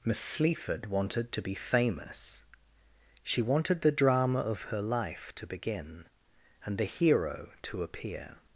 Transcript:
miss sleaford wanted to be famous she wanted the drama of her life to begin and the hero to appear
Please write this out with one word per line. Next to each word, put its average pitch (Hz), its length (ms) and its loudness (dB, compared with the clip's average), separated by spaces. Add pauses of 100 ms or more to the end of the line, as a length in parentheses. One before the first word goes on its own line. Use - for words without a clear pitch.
miss 113 160 0
sleaford - 680 0
wanted 98 440 0
to - 100 -2
be 98 120 -4
famous - 880 0 (800)
she - 180 0
wanted 151 400 2
the 151 100 6
drama 127 480 4
of 113 240 -2
her 104 180 -4
life 107 540 -2
to - 100 -10
begin 85 600 -6 (600)
and 101 120 -2
the 107 80 2
hero 98 640 2 (140)
to 92 200 -4
appear 80 540 -8 (180)